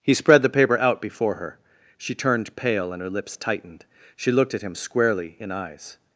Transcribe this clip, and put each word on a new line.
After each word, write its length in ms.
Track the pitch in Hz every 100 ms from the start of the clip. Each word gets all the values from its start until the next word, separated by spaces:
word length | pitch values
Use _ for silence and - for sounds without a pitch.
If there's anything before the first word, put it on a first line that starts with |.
He 120 | -
spread 280 | 135 - 147
the 80 | 127
paper 280 | 139 131 120
out 240 | 127 113
before 340 | 107 - 110
her. 240 | 87 85 - _ _ _ _
She 180 | -
turned 400 | 123 135 120 107
pale 380 | - 123 104 90
and 100 | 90
her 60 | 92
lips 280 | 101 - -
tightened. 480 | - 104 90 82 - _ -
She 160 | - -
looked 240 | 123 131
at 60 | 104
him 140 | 101
squarely 600 | 82 - 123 117 95 85 85
in 120 | 104
eyes. 460 | 95 87 73 - - _